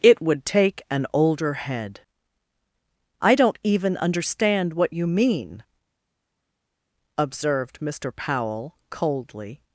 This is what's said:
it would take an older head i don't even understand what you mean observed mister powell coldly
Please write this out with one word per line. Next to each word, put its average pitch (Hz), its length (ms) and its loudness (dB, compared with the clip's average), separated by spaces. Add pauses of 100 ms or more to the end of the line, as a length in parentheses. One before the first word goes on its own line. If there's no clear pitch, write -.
it 226 180 8
would 156 260 0
take 196 440 2
an 139 240 -2
older 156 400 2
head 117 460 -8 (1200)
i 233 140 6
don't 254 260 2
even 196 360 0
understand 180 760 -2
what 170 220 0
you 170 120 -2
mean 170 600 -2 (1500)
observed 139 640 -4
mister 147 300 -8
powell 120 680 -6 (140)
coldly 127 680 -6 (160)